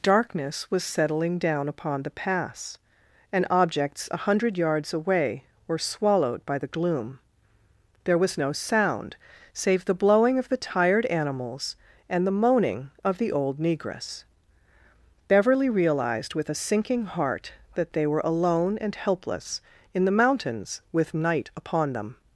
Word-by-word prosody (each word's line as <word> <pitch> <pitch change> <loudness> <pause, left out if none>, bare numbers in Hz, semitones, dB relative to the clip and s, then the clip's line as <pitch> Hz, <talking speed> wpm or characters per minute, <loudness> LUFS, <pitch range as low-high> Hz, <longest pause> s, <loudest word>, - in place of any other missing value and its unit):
Darkness 195 -8 +2
was 185 -2 +1
settling 160 +2 0
down 155 -5 0
upon 145 -1 -5
the 150 - -6
pass, 185 +3 -4 0.5
and 185 -2 +2
objects 160 -6 +1
a 170 - -3
hundred 205 +3 +1
yards 155 -1 0
away 165 -4 0 0.2
were 165 - -1
swallowed 195 - +1
by 140 - -3
the 145 - -6
gloom. 135 -6 -3 0.9
There 175 -2 +4
was 190 +1 +1
no 140 -3 0
sound 215 +7 0 0.4
save 190 -3 +1
the 195 - +2
blowing 215 +7 +5
of 255 - -4
the 255 - +1
tired 190 +1 +3
animals 140 - -3 0.3
and 180 0 +1
the 195 0 +1
moaning 220 - +3
of 190 -2 0
the 230 -3 0
old 140 0 -1
negress. 165 -1 -4 1.0
Beverly 255 +7 +5
realized 145 - +1
with 155 -1 -3
a 150 - -2
sinking 220 - 0
heart - - -3 0.2
that 170 -2 -3
they 155 -2 +1
were 150 +1 +1
alone 170 +4 +1
and 210 -2 -4
helpless 190 -3 -3 0.3
in 185 -1 +2
the 190 - +3
mountains 210 - +1
with 165 0 0
night 165 0 0
upon 160 -3 -2
them. 115 0 -8
175 Hz, 150 wpm, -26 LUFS, 150-200 Hz, 1.0 s, blowing